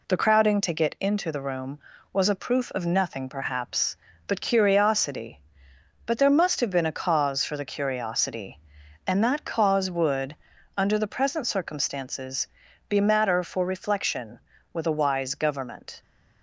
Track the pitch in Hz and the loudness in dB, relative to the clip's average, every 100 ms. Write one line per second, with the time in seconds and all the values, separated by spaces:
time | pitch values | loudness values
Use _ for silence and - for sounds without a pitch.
0 | - 180 220 214 214 208 190 160 156 - | -2 0 4 6 6 2 0 0 0 0
1 | 196 208 170 147 139 131 131 147 - - | -2 -2 -2 -4 -4 -4 -6 -10 -14 -20
2 | _ 202 190 196 - 254 240 - 170 180 | _ 0 0 0 0 0 0 -4 0 2
3 | 180 135 131 139 135 127 123 - - - | 0 -4 -6 -6 -4 -4 -4 -4 -4 -6
4 | - - - 196 - 233 202 196 208 214 | -20 -20 -4 -4 2 4 6 6 4 2
5 | - 131 113 - _ _ - - _ _ | -2 -6 -10 -14 _ _ -20 -20 _ _
6 | - 233 277 285 359 - 226 175 160 - | -4 2 4 6 4 2 0 2 0 -2
7 | - 156 143 139 - 147 139 - 139 127 | 0 2 2 -2 -4 -4 -6 -4 -2 -2
8 | 113 127 151 117 98 - - - - - | -4 -2 -4 -4 -10 -16 -20 -20 -20 -8
9 | - 185 226 294 - - 202 196 190 170 | -2 2 2 0 -4 2 4 4 0 0
10 | 160 135 135 151 _ - _ - 196 208 | 0 0 -4 -10 _ -20 _ -2 0 0
11 | 208 - 269 330 - 196 165 151 - 139 | -2 -2 -2 -2 -4 -4 -6 -6 -6 -6
12 | 131 - 131 131 - _ - _ _ 202 | -8 -10 -8 -8 -8 _ -20 _ _ 2
13 | 208 214 214 180 175 190 180 185 - 202 | 4 4 4 2 0 -2 -2 -2 -2 -2
14 | - 135 113 - _ _ _ 170 160 151 | -2 -4 -8 -16 _ _ _ -2 0 2
15 | 147 135 131 - 151 139 123 - - - | 2 2 -4 -2 -2 -2 -8 -10 -16 -18
16 | _ _ _ _ | _ _ _ _